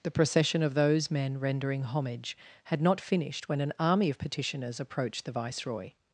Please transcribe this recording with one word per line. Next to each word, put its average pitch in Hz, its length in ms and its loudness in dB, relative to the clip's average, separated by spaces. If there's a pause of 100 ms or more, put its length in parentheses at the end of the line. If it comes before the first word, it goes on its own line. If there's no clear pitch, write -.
The 160 80 -4
procession 160 520 4
of 143 100 0
those 147 380 4
men 135 280 -2
rendering 135 440 -2
homage 120 520 -4 (300)
had 147 160 0
not 180 180 4
finished 147 480 -2
when 143 140 0
an 143 180 0
army 175 300 4
of 135 100 -4
petitioners 131 600 -6
approached 127 460 -4
the 127 60 -6
viceroy. 117 600 -6 (220)